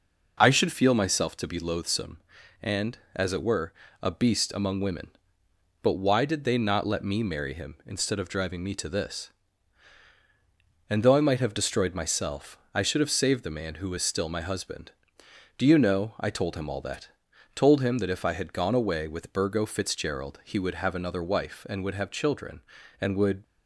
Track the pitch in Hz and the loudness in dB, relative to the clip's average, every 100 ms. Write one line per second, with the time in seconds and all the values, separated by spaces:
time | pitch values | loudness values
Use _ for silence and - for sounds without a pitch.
0 | _ _ _ - 117 135 180 - 127 120 | _ _ _ 6 6 8 2 4 4 6
1 | 92 - 80 - 82 87 82 85 - - | 2 0 -2 -4 -6 -6 -4 -4 -2 -4
2 | 82 82 _ - - _ - 101 107 - | -6 -16 _ -20 -20 _ -2 -2 -2 -8
3 | _ - 95 90 95 101 82 _ - _ | _ -2 -2 0 0 0 -2 _ -20 _
4 | 95 85 120 101 - 104 98 98 98 87 | -6 2 2 2 -2 -2 -2 -2 -4 -4
5 | - _ _ _ _ _ _ _ 113 82 | -10 _ _ _ _ _ _ _ 0 2
6 | 95 104 147 156 135 123 104 101 - 101 | 4 4 2 -2 0 0 2 2 0 -2
7 | 98 101 110 76 69 85 71 73 - 104 | -2 -2 -2 -2 -4 -6 -10 -14 -12 -6
8 | - 101 87 98 92 87 92 98 - 98 | -4 -2 -2 -4 -4 -4 -4 -6 -4 -4
9 | 80 - - _ _ _ _ _ - - | -4 -8 -14 _ _ _ _ _ -20 -20
10 | - _ _ _ _ _ _ _ _ 107 | -20 _ _ _ _ _ _ _ _ 4
11 | 120 143 147 127 123 107 - 113 92 87 | 6 6 4 2 0 -2 -2 0 0 -2
12 | 80 - 87 71 - - _ 101 98 151 | -4 -2 -4 -6 -12 -20 _ -2 0 0
13 | 147 - 131 131 95 76 80 - 95 90 | 0 2 2 0 -2 -8 -8 -8 -6 -4
14 | - - 82 85 82 95 - - - _ | -4 -2 -4 -4 -4 -6 -6 -12 -14 _
15 | _ _ - - - - 127 160 110 98 | _ _ -20 -20 -20 2 6 6 6 4
16 | 110 - 104 - 87 82 73 71 69 65 | 0 -4 -6 -2 -4 -2 -6 -6 -8 -10
17 | - _ _ _ - - 135 147 127 120 | -14 _ _ _ -18 4 6 6 4 0
18 | 92 92 87 87 87 - 90 123 107 80 | -2 -2 -2 -4 -6 -2 2 2 2 -2
19 | 78 78 - - 98 107 107 - 98 - | -4 -8 -6 -2 0 0 -2 -2 -2 -2
20 | 82 69 69 - - 107 92 85 92 90 | -4 -4 -8 -12 -6 -2 -2 -2 -2 -2
21 | 90 87 85 98 80 - - 101 95 98 | -6 -6 -2 -2 -2 -12 -10 -6 -4 -4
22 | 95 - 151 139 - - _ - - _ | -6 -2 -2 -2 -8 -16 _ -20 -20 _
23 | 101 98 101 95 - _ | -2 2 2 0 -8 _